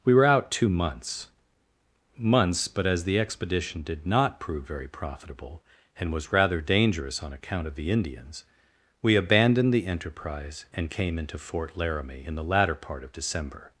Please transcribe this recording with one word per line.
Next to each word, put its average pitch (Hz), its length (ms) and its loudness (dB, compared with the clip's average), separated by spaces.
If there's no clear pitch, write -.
We 127 120 6
were 131 100 8
out 139 240 4
two - 200 2
months 85 580 -2
months, 110 500 4
but 95 180 -2
as 90 180 2
the 95 140 0
expedition 90 640 -4
did 76 240 -8
not 117 340 0
prove 73 280 -8
very 73 200 -10
profitable, 71 760 -12
and 82 140 -4
was 78 200 -4
rather 92 280 4
dangerous 90 640 0
on 71 100 -10
account 80 320 -8
of 78 80 -8
the 76 160 -6
Indians, 76 540 -4
we 110 140 4
abandoned 117 580 4
the 104 140 0
enterprise 76 840 -8
and 85 200 -4
came 87 260 -2
into 78 220 -8
Fort 80 360 -8
Laramie 71 480 -6
in 78 120 -8
the 80 80 -6
latter 90 320 2
part 69 280 -12
of 65 80 -18
December. - 580 -8